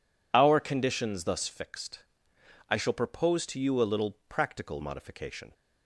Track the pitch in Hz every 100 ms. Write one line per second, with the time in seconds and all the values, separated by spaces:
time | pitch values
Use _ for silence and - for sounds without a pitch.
0 | _ _ _ 120 147 151 - 139 127 -
1 | 113 98 90 87 - - 90 - - -
2 | _ _ _ _ - - _ 107 - -
3 | 120 - 170 170 - 135 135 127 110 107
4 | 107 - _ - 147 - - 73 73 71
5 | - - 69 - 53 _ _ _